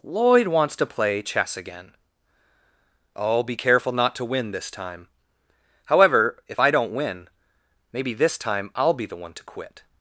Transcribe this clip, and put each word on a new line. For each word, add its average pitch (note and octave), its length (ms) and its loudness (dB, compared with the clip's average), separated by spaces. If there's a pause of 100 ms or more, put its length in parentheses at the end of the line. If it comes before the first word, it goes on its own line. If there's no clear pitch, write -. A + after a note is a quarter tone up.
Lloyd A#3+ 440 4
wants D#3+ 300 0
to D3 80 0
play G#2 360 -2
chess - 340 -4
again. F2+ 360 -16 (1200)
I'll A2 280 0
be A#2+ 120 -6
careful B2 380 2
not B2 240 0
to B2+ 100 -6
win A#2 260 -4
this F#2+ 200 -8
time. F2 360 -12 (760)
However, D3+ 640 4
if A#2+ 140 -4
I C3+ 120 4
don't A#2+ 220 0
win, G2+ 360 -6 (640)
maybe C3 200 -4
this C#3+ 240 0
time G2+ 380 -4
I'll D3 180 0
be A#2 140 -4
the F2 100 -12
one E2+ 180 -14
to - 80 -18
quit. - 400 -16 (180)